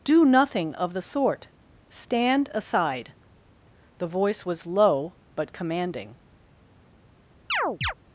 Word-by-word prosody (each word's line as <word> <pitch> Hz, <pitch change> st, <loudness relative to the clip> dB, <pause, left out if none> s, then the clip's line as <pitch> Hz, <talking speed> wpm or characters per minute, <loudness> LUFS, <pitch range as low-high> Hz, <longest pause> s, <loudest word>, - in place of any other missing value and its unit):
"Do 315 Hz, +2 st, +7 dB
nothing 260 Hz, -, +4 dB
of 180 Hz, -1 st, -3 dB
the 190 Hz, -, -4 dB
sort. 270 Hz, +8 st, -1 dB, 0.4 s
Stand 255 Hz, +4 st, +1 dB
aside." 160 Hz, -, -1 dB, 0.9 s
The 175 Hz, -, -3 dB
voice 195 Hz, +3 st, -1 dB
was 170 Hz, -2 st, -5 dB
low 175 Hz, -4 st, +3 dB, 0.2 s
but 155 Hz, -1 st, -5 dB
commanding. 175 Hz, 0 st, -5 dB
185 Hz, 95 wpm, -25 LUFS, 170-255 Hz, 0.9 s, Do